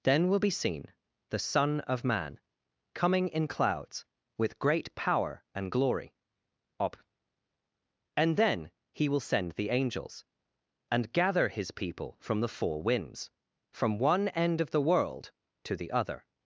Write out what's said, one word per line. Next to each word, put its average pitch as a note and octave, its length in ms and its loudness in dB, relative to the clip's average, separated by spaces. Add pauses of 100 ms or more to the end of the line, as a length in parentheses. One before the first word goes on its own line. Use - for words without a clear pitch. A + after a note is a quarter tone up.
Then D#3 260 6
will G3 100 4
be G#3 100 4
seen E2 360 -2 (440)
the G#2 100 -2
'Son D3 420 2
of B2 220 -2
Man F2 360 -2 (540)
coming F#3 340 0
in D#3+ 200 0
clouds' F#2+ 580 -2 (320)
with A2+ 220 0
great D3+ 360 0
power G#2 480 -2 (100)
and F#2+ 180 -4
glory; A#2+ 420 0 (680)
op G2 180 -2 (1200)
and D#3+ 200 2
then C3+ 340 0 (200)
he D3+ 160 0
will C#3+ 120 2
send F#2+ 340 0
the G#2 160 -4
angels, B2 560 -2 (640)
and A#2+ 240 0
gather E3+ 360 2
his F#2+ 220 -4
People E2 480 -8
from G#2+ 220 -2
the A#2 60 0
four D#2+ 340 -2
winds, F2 480 -4 (420)
from G#2+ 280 0
one F3 300 2
end E3+ 300 0
of D#3+ 120 -2
the D3+ 100 2
world A#2+ 500 0 (320)
to G2+ 120 -2
the E2+ 160 -8
other. G2+ 340 -2 (200)